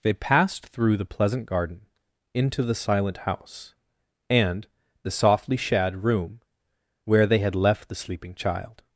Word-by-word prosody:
They 110 - +3
passed 140 - +2
through 115 -4 +1
the 100 - -5
pleasant 105 +6 -1
garden 90 +2 -4 0.5
into 135 +2 0
the 115 -2 -1
silent 100 -4 -1
house, - - -8 0.6
and 105 -4 +2 0.4
the - - -6
softly 110 +5 +3
shad 95 -3 -1
room 110 -1 -1 0.6
where 110 0 +5
they 110 +1 +4
had 100 -1 -1
left 100 +3 +2
the - - -9
sleeping 90 0 -9
child. 100 +6 -5
105 Hz, 145 wpm, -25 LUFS, 95-115 Hz, 0.6 s, where